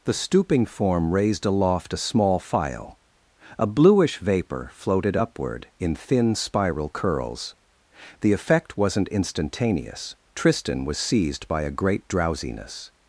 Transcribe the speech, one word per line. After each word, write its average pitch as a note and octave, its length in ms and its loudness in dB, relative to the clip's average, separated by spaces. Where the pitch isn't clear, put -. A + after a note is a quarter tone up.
The A#2+ 80 0
stooping E3 520 2
form F2 460 0
raised G2+ 340 0
aloft F#2+ 480 0
a F2+ 40 -4
small G2 420 2
phial. C2 580 -4
A A2+ 80 2
bluish D#3+ 500 6
vapor E2+ 560 -2
floated F#2+ 420 0
upward, C2 520 -4
in E2 180 -2
thin A#2 380 2
spiral E2 560 -2
curls. B1+ 680 -4
The G#2 100 4
effect - 460 0
wasn't G2+ 320 0
instantaneous. F2 1040 -4
Tristan C2+ 520 0
was D2 120 -4
seized D#2+ 500 -2
by D#2 160 -2
a D2 60 -4
great F#2+ 380 -2
drowsiness. C#2+ 840 -4